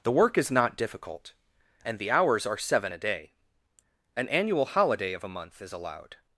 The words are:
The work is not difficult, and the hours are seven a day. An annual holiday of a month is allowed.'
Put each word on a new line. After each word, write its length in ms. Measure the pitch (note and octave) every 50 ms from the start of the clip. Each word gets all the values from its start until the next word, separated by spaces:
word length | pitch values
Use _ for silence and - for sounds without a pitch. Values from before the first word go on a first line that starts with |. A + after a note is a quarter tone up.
| _
The 80 | A#2+
work 260 | B2 D3+ G#3+ A#3+ -
is 120 | F#3 C#3 -
not 280 | C3 B2+ A#2+ A#2 -
difficult, 560 | - A#2 - - - - - E2 E2+ _ - _ _ _ _ _ _ _ _ _ _ -
and 140 | A#2+ A2+ G2+
the 100 | G2+ G#2
hours 360 | B2 D#3+ F#3+ D3+ A2+ G#2 -
are 120 | - -
seven 360 | - - - D3 A2+ G2+ F#2+
a 60 | F2+
day. 360 | E2 - G#2+ G2 D#2+ D#2 _ _ _ _ _ _ _ _ _ _ _ _ _ _ _ _ _ _
An 140 | A#2+ B2+ -
annual 360 | C#3+ E3+ G#3 A3 G3 D3+ C3+
holiday 480 | - - F#3+ G#3 D#3 A2+ F#2+ G2 F#2+ F#2
of 100 | E2+ -
a 60 | F#2+
month 320 | F#2 F2+ E2 E2+ - -
is 120 | G2+ F2+ F#2+
allowed.' 440 | F2 F2 E2 D2+ D#2 - - - _ _ _ _